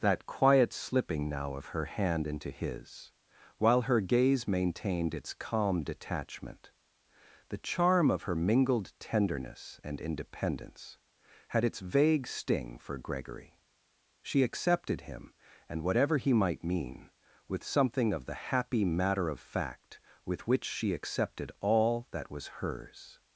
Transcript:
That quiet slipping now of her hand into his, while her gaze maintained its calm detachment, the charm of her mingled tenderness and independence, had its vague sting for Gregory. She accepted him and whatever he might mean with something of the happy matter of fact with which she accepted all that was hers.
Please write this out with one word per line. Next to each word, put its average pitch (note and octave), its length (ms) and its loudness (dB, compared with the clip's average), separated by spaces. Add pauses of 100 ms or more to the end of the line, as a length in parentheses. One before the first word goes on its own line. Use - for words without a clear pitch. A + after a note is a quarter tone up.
That G2+ 240 2
quiet C3+ 480 4
slipping D#2+ 560 -2
now C#2+ 240 -4
of C#2 140 -8
her D#2 180 -2
hand E2 400 0
into D2+ 240 -4
his, B1+ 600 -8 (480)
while A#2+ 220 4
her A#2 200 2
gaze B2+ 460 4
maintained F2+ 680 0
its D2 220 -8
calm G2+ 480 0
detachment, - 880 -8 (800)
the G#2 100 -6
charm F3 500 4
of F#2 140 2
her F2+ 120 0
mingled A2+ 640 2
tenderness D2 840 -2
and D2 180 -6
independence, D2 960 -6 (520)
had A2+ 140 0
its - 180 -2
vague C#3 440 2
sting B1 540 -4
for C#2+ 180 -8
Gregory. B1+ 600 -8 (640)
She - 180 0
accepted B2 600 0
him - 340 -12 (340)
and D#2+ 140 -4
whatever B2+ 340 2
he C3 160 2
might F#2+ 300 2
mean C2+ 480 -4 (360)
with F#2+ 160 -4
something B2+ 480 2
of D2 140 -2
the - 240 -10
happy B2 340 0
matter F#2 460 2
of C#2+ 100 -4
fact - 600 -6 (260)
with F#2 220 -2
which C3 180 2
she G2 300 -2
accepted - 640 -4
all A2+ 500 2
that D#2 220 -8
was D2 160 -8
hers. - 760 -8 (140)